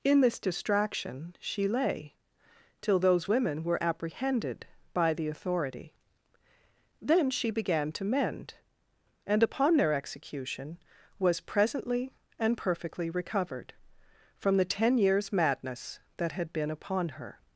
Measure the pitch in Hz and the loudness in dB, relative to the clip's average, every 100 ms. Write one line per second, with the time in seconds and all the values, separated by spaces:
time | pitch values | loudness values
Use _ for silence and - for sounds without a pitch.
0 | 277 285 254 - 185 175 - 202 214 - | 6 6 6 2 -4 -2 0 0 0 -2
1 | - 131 165 - - - 196 233 240 - | -6 -8 -10 -10 -8 -2 0 0 0 -2
2 | 147 _ _ _ _ - _ _ - 185 | -8 _ _ _ _ -20 _ _ 2 4
3 | 185 180 180 240 214 147 160 170 170 165 | 6 4 2 2 2 -2 -2 0 0 -2
4 | 165 - 269 262 151 - - - _ 180 | -6 -4 -2 0 -2 -6 -12 -20 _ 0
5 | 165 160 156 151 185 180 139 - 165 _ | 0 0 -4 -4 -4 -2 -4 -8 -16 _
6 | _ _ _ _ _ _ _ _ _ _ | _ _ _ _ _ _ _ _ _ _
7 | 226 349 269 - 226 214 190 160 147 - | 2 4 4 0 -2 -2 0 0 0 -4
8 | 196 262 196 - 135 - _ _ _ _ | -2 0 0 -4 -12 -18 _ _ _ _
9 | _ _ - 208 220 - 277 320 160 143 | _ _ -2 2 2 2 2 4 2 0
10 | - 156 - 143 131 - 143 170 _ - | -4 -14 -10 -8 -8 -8 -10 -14 _ -20
11 | _ - 185 170 - 208 220 285 240 247 | _ 0 0 0 -2 0 2 0 -2 -4
12 | 262 _ _ - 226 233 - 170 165 - | -4 _ _ -2 -2 0 -2 -2 -4 -4
13 | 165 175 175 202 175 127 - - - - | -4 -4 -2 -2 -2 -6 -10 -20 -20 -20
14 | - _ _ _ 196 190 185 - 226 254 | -20 _ _ _ 2 2 2 2 2 4
15 | 190 196 208 196 156 135 131 123 - - | 4 2 0 2 2 0 -4 -8 -12 -16
16 | _ - 170 156 165 160 151 156 - 190 | _ -6 -4 -4 -4 -2 -4 -6 -4 -2
17 | 170 131 117 - _ | -2 -6 -14 -16 _